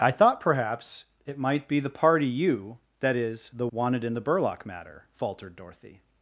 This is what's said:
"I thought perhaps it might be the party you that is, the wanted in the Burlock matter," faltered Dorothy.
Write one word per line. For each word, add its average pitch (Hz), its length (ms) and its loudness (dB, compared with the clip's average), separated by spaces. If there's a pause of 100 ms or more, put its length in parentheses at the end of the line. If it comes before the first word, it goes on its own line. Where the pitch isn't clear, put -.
"I 123 60 6
thought 220 300 4
perhaps 120 640 -2 (240)
it 143 100 -10
might 139 300 -2
be 143 120 0
the 139 120 -4
party 160 340 4
you 120 540 -2 (220)
that 131 140 2
is, 113 360 -4
the 120 220 -4
wanted 120 320 0
in 117 100 -2
the 117 60 -4
Burlock 131 440 0
matter," 85 420 -14 (100)
faltered 98 400 -8
Dorothy. 92 460 -20 (180)